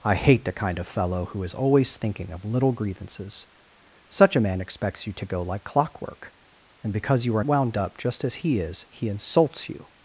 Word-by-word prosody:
"I 105 -2 +3
hate 120 +6 +5
the 90 - -1
kind 90 -1 -4
of 90 - -7
fellow 90 0 -3
who 100 0 -7
is 90 - -7
always 135 -1 +4
thinking 100 -4 -6
of 90 +3 -12
little 125 +5 +2
grievances. 105 -6 -2 0.6
Such 195 -4 +7
a 130 - +5
man 95 -3 -1
expects 95 0 -4
you - - -7
to - - -8
go 90 -2 -4
like 95 +3 -6
clockwork, - - -3 0.5
and 105 - -3
because 120 +4 +1
you 120 -2 0
are 105 - +1
wound 135 -6 +1
up 95 -2 -3
just 125 +2 -3
as 130 - -1
he 150 -10 0
is, - - -4
he 115 - -6
insults 130 +9 +3
you. - - -13
105 Hz, 210 wpm, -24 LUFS, 95-130 Hz, 0.6 s, Such